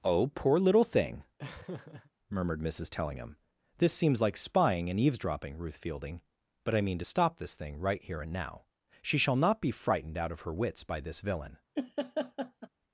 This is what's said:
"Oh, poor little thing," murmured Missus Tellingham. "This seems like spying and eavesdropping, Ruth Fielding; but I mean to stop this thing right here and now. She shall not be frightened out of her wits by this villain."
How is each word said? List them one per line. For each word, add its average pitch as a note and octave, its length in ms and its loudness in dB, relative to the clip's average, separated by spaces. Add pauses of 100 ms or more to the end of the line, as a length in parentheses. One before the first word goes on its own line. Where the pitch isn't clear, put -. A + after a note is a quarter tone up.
"Oh, F#2 240 4
poor C#3+ 320 2
little G3 240 6
thing," - 420 0 (1040)
murmured F2 320 0
Missus D#2+ 260 -2
Tellingham. C2+ 480 -6 (420)
"This E3+ 140 4
seems C3+ 300 4
like G#2 160 2
spying F#2 520 2
and F#2 80 0
eavesdropping, E2+ 600 0
Ruth E2 180 -8
Fielding; D2+ 460 -8 (420)
but A2 100 0
I G#2+ 80 4
mean F#2+ 160 0
to E2+ 80 -4
stop E3+ 340 0
this - 180 -6
thing D2 220 -8
right F#2+ 240 -2
here D#2+ 200 -8
and D#2+ 100 -6
now. F2 340 -8 (340)
She - 160 -2
shall C#3 200 2
not F3+ 260 2
be D3+ 80 0
frightened D#2+ 480 -2
out E2+ 140 -2
of E2 100 -10
her E2+ 100 -6
wits G2 320 -2
by D#2+ 160 -4
this - 220 -8
villain." E2 360 -6 (1400)